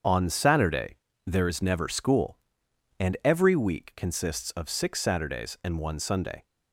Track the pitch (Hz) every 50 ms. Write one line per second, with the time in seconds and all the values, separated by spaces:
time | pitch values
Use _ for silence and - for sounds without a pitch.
0 | - 104 92 92 92 85 - - - 143 156 151 110 82 73 65 52 - - _
1 | _ _ _ _ _ 95 85 95 90 87 85 - 95 92 92 82 82 - - -
2 | - 131 135 117 78 - - _ _ _ _ _ _ _ _ _ _ _ _ _
3 | 95 92 90 - - 139 165 165 185 190 185 156 113 95 82 - _ - _ -
4 | - 90 82 - - 82 80 - - - - - 80 - - - 175 180 - -
5 | - 113 92 85 78 71 65 60 57 - - _ - 90 85 80 76 78 78 73
6 | - - 101 95 90 - - 82 _ _ _ _ _ _